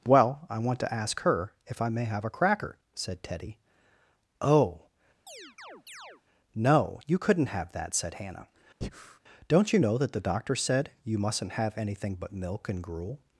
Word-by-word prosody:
"Well, 135 Hz, +5 st, +6 dB
I 115 Hz, -, -5 dB
want 120 Hz, +2 st, -1 dB
to -, -, -2 dB
ask 110 Hz, -1 st, -2 dB
her -, -, +1 dB
if -, -, -8 dB
I 115 Hz, -, +1 dB
may 115 Hz, +1 st, -2 dB
have 110 Hz, -1 st, -4 dB
a 110 Hz, -, -4 dB
cracker," -, -, +1 dB, 0.2 s
said -, -, -6 dB
Teddy. 110 Hz, +1 st, -10 dB, 0.8 s
"Oh, 140 Hz, -, +4 dB, 1.7 s
no; 140 Hz, +7 st, +4 dB
you 180 Hz, +4 st, +2 dB
couldn't 165 Hz, -, +2 dB
have 85 Hz, 0 st, -5 dB
that," -, -, -6 dB
said -, -, 0 dB
Hannah. -, -, -12 dB, 1.0 s
"Don't 205 Hz, +8 st, +5 dB
you 215 Hz, -, +7 dB
know 120 Hz, -, +3 dB
that 140 Hz, -2 st, 0 dB
the 105 Hz, -, -3 dB
doctor 105 Hz, +9 st, -1 dB
said 130 Hz, +3 st, +1 dB
you 110 Hz, -1 st, -3 dB
mustn't 105 Hz, -2 st, -2 dB
have 110 Hz, -2 st, -2 dB
anything 105 Hz, -2 st, -5 dB
but 90 Hz, -, -11 dB
milk 95 Hz, +1 st, -8 dB
and 90 Hz, -5 st, -5 dB
gruel? 85 Hz, -, -9 dB
115 Hz, 165 wpm, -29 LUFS, 105-135 Hz, 1.7 s, you